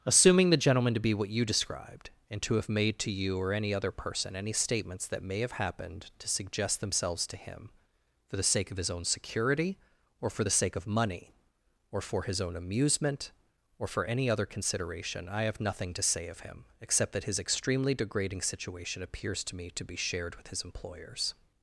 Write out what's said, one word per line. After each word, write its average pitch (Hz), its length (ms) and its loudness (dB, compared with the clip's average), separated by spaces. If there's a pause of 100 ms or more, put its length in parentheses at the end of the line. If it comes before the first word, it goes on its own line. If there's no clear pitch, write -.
Assuming 185 460 8
the 165 80 8
gentleman 123 380 6
to 113 40 2
be 110 140 4
what 101 160 0
you 113 160 2
described, - 640 -4 (220)
and 104 100 -4
to - 140 2
have 110 120 2
made 107 300 2
to - 140 -2
you 95 260 0
or 95 160 2
any 104 180 0
other 98 200 0
person - 440 -4
any 101 160 -4
statements 95 540 -2
that - 160 -4
may 95 200 -2
have 123 120 -4
happened 90 640 -4
to - 100 -10
suggest - 540 -2
themselves 92 460 -2
to - 100 -10
him, - 320 -14 (580)
for - 80 -8
the 98 60 0
sake - 300 2
of 98 60 -6
his 90 120 -2
own 87 160 -4
security, 143 720 0 (420)
or 113 120 -2
for - 120 -2
the 104 100 2
sake - 260 2
of 90 100 -6
money, 107 460 0 (580)
or 104 80 -2
for 92 240 -2
his 98 160 -2
own 87 160 -2
amusement, 131 760 0 (440)
or 101 120 -4
for 95 160 0
any 123 240 0
other 104 160 2
consideration, 90 840 -4
I 104 160 -2
have 110 160 -2
nothing 95 360 -2
to 98 80 -2
say - 240 0
of 85 140 -12
him, 85 220 -14 (160)
except - 320 0
that 98 140 -2
his 95 140 0
extremely 131 540 0
degrading 101 500 -2
situation 90 600 -6
appears - 420 -4
to - 100 -6
me 87 160 -8
to - 120 -8
be 87 140 -10
shared 87 400 -4
with - 100 -20
his - 140 -6
employers. 87 720 -8 (280)